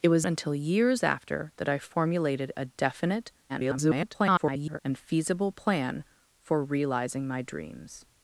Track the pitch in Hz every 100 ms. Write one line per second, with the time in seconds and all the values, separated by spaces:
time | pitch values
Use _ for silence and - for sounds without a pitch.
0 | 170 165 180 160 151 147 151 196 240 254
1 | 156 139 - 147 156 - - 143 - -
2 | 160 175 151 135 135 - 131 - 135 -
3 | 175 214 - _ _ 135 127 135 156 135
4 | 208 - 202 180 151 139 147 156 139 131
5 | - 165 156 180 196 - - 175 127 -
6 | - _ _ _ - 156 139 143 143 123
7 | 123 135 135 131 123 80 76 - 156 -
8 | - _